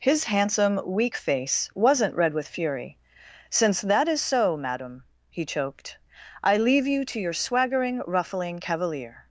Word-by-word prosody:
His 300 +3 +3
handsome, 205 -2 +2
weak 225 +6 -1
face 135 0 -1
wasn't 235 0 +3
red 170 -2 +3
with 155 -1 -4
fury. 150 -7 -5 0.5
"Since 210 -5 +3
that 205 +10 +3
is 310 -2 +1
so, 235 - +2
madam," 125 -2 -7 0.3
he 170 - -5
choked, 140 -2 -6 0.4
"I 200 - +4
leave 255 +5 +4
you 275 -1 +1
to 235 -4 -6
your 170 -3 -3
swaggering, 255 +4 0
ruffling 175 0 -3
Cavalier." 160 - -5
195 Hz, 150 wpm, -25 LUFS, 160-245 Hz, 0.5 s, I